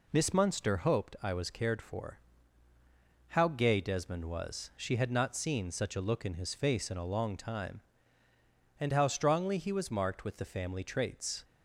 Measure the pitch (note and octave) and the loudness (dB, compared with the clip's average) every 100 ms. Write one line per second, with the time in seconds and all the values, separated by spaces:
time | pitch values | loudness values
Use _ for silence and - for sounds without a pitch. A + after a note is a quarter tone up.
0 | _ D3+ - F#3+ G3 - - F#2+ D#3+ B2+ | _ 2 4 4 4 2 0 2 2 2
1 | - - G#2 F2+ F2 - A2+ A2+ - F#2+ | 0 -6 -2 -2 -4 -2 -2 -2 -6 -10
2 | - - - - _ _ _ _ _ _ | -10 -12 -20 -20 _ _ _ _ _ _
3 | _ _ _ D#3+ E3+ C3+ A#2+ G#2 F#2 F#2 | _ _ _ 2 2 4 4 4 2 -2
4 | - F2 E2 E2+ - - - - - A#2+ | -2 -6 -4 -4 -6 -8 -12 -12 -2 0
5 | B2+ B2 C3 - D#3+ C3+ F2+ - G#2 G2 | 2 2 0 -2 -2 -2 -2 -2 -2 -2
6 | F#2+ A#2 G2 E2+ F2+ - C#3+ A#2 - F2+ | -2 -2 -2 -4 -6 0 0 0 -2 -4
7 | F2 G2+ A2+ F#2 - A2+ F#2 - _ _ | -2 0 -2 -4 -6 -4 -6 -8 _ _
8 | _ _ _ _ _ _ _ _ C#3+ C#3 | _ _ _ _ _ _ _ _ 0 4
9 | C#3 - D3 D#3+ F#3 G3 G3 G3 F3+ G#2 | 2 4 4 4 2 -2 0 -2 -2 0
10 | F#2+ - G#2 - F#2 G2 F2+ F#2 F#2 - | 0 0 -8 -6 -6 -4 -4 -4 -2 -2
11 | A2 - - - - _ | -2 -4 -8 -8 -12 _